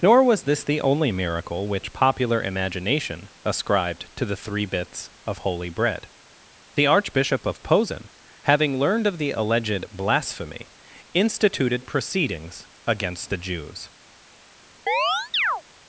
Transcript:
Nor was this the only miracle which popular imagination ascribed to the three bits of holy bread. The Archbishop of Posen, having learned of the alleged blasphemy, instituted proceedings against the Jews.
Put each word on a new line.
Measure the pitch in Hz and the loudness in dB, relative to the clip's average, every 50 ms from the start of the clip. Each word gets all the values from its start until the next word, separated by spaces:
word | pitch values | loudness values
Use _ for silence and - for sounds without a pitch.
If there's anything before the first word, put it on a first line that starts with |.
Nor | 170 190 233 262 269 | 8 8 8 8 8
was | 247 226 175 - | 6 4 2 2
this | 139 147 143 - | 0 -2 0 0
the | - 147 156 | -2 -2 2
only | - 135 143 156 160 123 | 2 2 2 4 2 0
miracle | 95 92 92 85 85 85 - - 85 90 101 | 2 0 0 0 -2 -4 -4 -4 -4 -4 -2
which | 104 101 95 - - - | -2 -4 -4 -4 -8 0
popular | - 131 135 135 - 127 113 117 113 | 2 2 2 2 2 0 0 0 0
imagination | 98 98 95 95 95 95 92 90 90 101 135 156 - - - 85 101 104 - - - | 0 -2 -2 -2 -2 -2 -4 -4 -2 0 -2 -2 -2 -6 -10 -10 -12 -18 -20 -6 -4
ascribed | 107 98 - - - 104 98 90 87 85 - - - - | -4 -4 -2 0 2 2 2 2 0 -4 -6 -12 -18 -6
to | - 120 | -6 -4
the | 101 101 | -4 -4
three | - - - 101 104 104 | -6 -6 -6 -4 -4 -2
bits | 98 - 90 92 - - - - - - - - | -2 -2 -4 -6 -6 -10 -14 -14 -14 -18 -10 -8
of | 113 98 - | -8 -8 -2
holy | - 98 90 85 87 87 | -2 -4 -2 -2 -6 -6
bread. | 85 - 113 117 87 - - - - - - - - - - - - - - - - | -2 0 0 0 0 -4 -10 -14 -20 -20 -20 -20 -20 -20 -20 -20 -20 -20 -20 -6 0
The | - 143 | 2 4
Archbishop | 139 156 196 202 - - 135 139 - 139 123 - | 6 4 4 2 2 0 0 2 2 0 0 0
of | 104 87 - | -4 -4 -4
Posen, | - - 160 202 226 - 78 - - - - - - - - - - | 0 2 4 4 4 0 -6 -8 -10 -18 -20 -20 -20 -20 -20 -2 2
having | - 143 143 151 147 135 131 | 2 4 4 4 0 2 2
learned | 135 165 208 233 214 | 2 2 2 2 0
of | 208 180 160 | -2 -2 -2
the | 151 143 | -4 -4
alleged | - - 110 107 113 120 113 107 104 95 90 - | -2 -2 0 2 2 2 2 0 -2 -2 -4 -6
blasphemy, | - 92 98 101 123 151 147 - - - 85 76 - - - - - - - - - - - - - | -8 -4 0 2 2 2 0 -4 -8 -8 -10 -10 -10 -14 -16 -18 -20 -20 -20 -20 -20 -20 -20 -4 0
instituted | 175 208 226 - - - 190 - - 139 120 123 123 - | 2 2 2 2 2 2 2 2 2 0 0 0 -2 -4
proceedings | - - 139 - - - 190 165 113 95 78 80 82 - - - - - - - | -4 -4 -4 -4 -2 -2 -2 -2 -2 -4 -6 -10 -12 -14 -16 -18 -20 -20 -6 -2
against | - 110 101 101 90 87 - - - | -2 -2 0 -2 -6 -6 -8 -6 -6
the | 98 | -6
Jews. | 87 85 92 90 82 73 78 87 - - - - - - - - - - - - - - - - - - - - - - 392 427 960 - 659 762 762 831 960 - 1077 - - 1077 - - - - - - | -6 -4 -6 -6 -6 -8 -10 -14 -16 -18 -18 -20 -20 -20 -20 -20 -20 -20 -20 -20 -20 -20 -20 -20 -20 -20 -20 -20 -8 -4 -2 -2 0 0 0 -2 -2 -4 -4 -4 -2 0 -2 -2 -4 -8 -14 -20 -20 -20